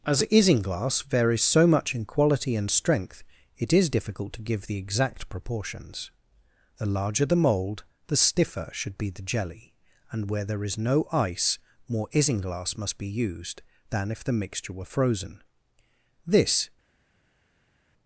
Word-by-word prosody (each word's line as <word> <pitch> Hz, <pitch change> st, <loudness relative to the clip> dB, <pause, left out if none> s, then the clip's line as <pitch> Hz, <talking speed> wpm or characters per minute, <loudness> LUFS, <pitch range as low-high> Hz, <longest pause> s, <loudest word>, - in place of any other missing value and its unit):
As 145 Hz, -1 st, +3 dB
isinglass 135 Hz, -, +4 dB
varies 115 Hz, -5 st, +2 dB
so 165 Hz, +1 st, +7 dB
much 155 Hz, -4 st, +3 dB
in 115 Hz, -4 st, -5 dB
quality 145 Hz, -2 st, +1 dB
and 100 Hz, -2 st, -2 dB
strength, -, -, +1 dB, 0.3 s
it -, -, -4 dB
is 180 Hz, 0 st, +6 dB
difficult 105 Hz, -5 st, -4 dB
to 115 Hz, -, -12 dB
give 110 Hz, -2 st, -4 dB
the 105 Hz, -2 st, -5 dB
exact 100 Hz, +7 st, -2 dB
proportions. 105 Hz, +1 st, -8 dB, 0.7 s
The 110 Hz, -, -4 dB
larger 100 Hz, +7 st, 0 dB
the 175 Hz, -, +3 dB
mould, 105 Hz, -, +1 dB, 0.2 s
the -, -, -1 dB
stiffer -, -, +3 dB
should 100 Hz, -2 st, -6 dB
be 105 Hz, -2 st, -5 dB
the 95 Hz, +2 st, -15 dB
jelly; 95 Hz, -3 st, -6 dB, 0.3 s
and 110 Hz, -3 st, -6 dB
where 105 Hz, -1 st, -3 dB
there 105 Hz, 0 st, -5 dB
is 100 Hz, -2 st, -3 dB
no 130 Hz, +8 st, +1 dB
ice, 95 Hz, -, +1 dB, 0.3 s
more 110 Hz, -2 st, -3 dB
isinglass 95 Hz, -, 0 dB
must 100 Hz, -2 st, -4 dB
be 100 Hz, -, -9 dB
used 100 Hz, -5 st, -5 dB, 0.3 s
than 100 Hz, +1 st, -3 dB
if 110 Hz, -, -8 dB
the -, -, -2 dB
mixture 100 Hz, -3 st, -4 dB
were 95 Hz, 0 st, -12 dB
frozen. 115 Hz, -8 st, -2 dB, 0.8 s
This -, -, +4 dB
110 Hz, 150 wpm, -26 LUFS, 100-135 Hz, 0.8 s, so